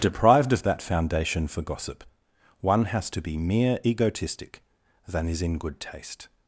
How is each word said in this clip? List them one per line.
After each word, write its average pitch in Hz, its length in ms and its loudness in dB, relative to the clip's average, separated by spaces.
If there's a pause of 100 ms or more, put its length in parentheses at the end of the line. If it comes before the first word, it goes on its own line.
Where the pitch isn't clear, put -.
Deprived 123 500 6
of 117 120 2
that - 180 0
foundation 80 640 0
for - 140 -6
gossip, - 420 -8 (560)
one 104 260 4
has 104 260 -4
to - 100 -6
be 80 160 -6
mere 110 480 2
egotistic - 800 -2 (460)
than 82 180 -2
is 82 160 -4
in 85 140 -2
good 76 240 -8
taste. - 480 -14 (200)